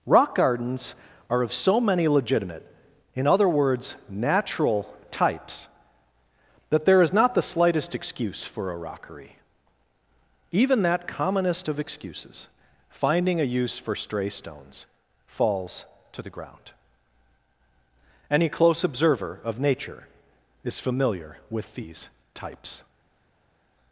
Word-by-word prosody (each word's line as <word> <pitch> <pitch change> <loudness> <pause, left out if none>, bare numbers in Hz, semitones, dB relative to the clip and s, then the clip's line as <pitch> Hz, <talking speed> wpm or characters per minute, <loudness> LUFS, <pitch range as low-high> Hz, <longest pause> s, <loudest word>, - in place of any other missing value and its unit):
Rock - - +6
gardens 125 +1 0 0.3
are 125 +1 +2
of 120 - -4
so 195 +5 +4
many 190 -8 +2
legitimate 115 - 0 0.5
in 130 +2 -1
other 195 +3 +6
words, 135 -4 +1
natural 115 - 0 0.2
types, - - -1 1.0
that 155 0 +2
there 190 -1 +8
is 175 - +4
not 250 +5 +5
the - - +4
slightest 170 -3 +2
excuse - - -5
for 95 - -6
a 85 - -6
rockery. 80 -2 -13 1.1
Even 240 +2 +4
that 175 +1 +1
commonest 185 -2 -1
of 150 -1 -2
excuses, 150 - -9 0.4
finding 170 +4 +1
a 140 -5 +1
use 125 -1 -1
for 110 -4 -4
stray 100 -1 -3
stones, 75 -9 -11 0.4
falls 95 -4 -2 0.3
to - - -10
the - - -12
ground. - - -15 1.6
Any 155 +2 +3
close 165 +2 +4
observer 145 - +1
of 115 0 -5
nature 140 -1 -2 0.5
is - - -4
familiar 115 -12 -2
with 110 -2 -7
these 80 0 -9 0.2
types. - - -7
140 Hz, 120 wpm, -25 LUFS, 110-175 Hz, 1.6 s, there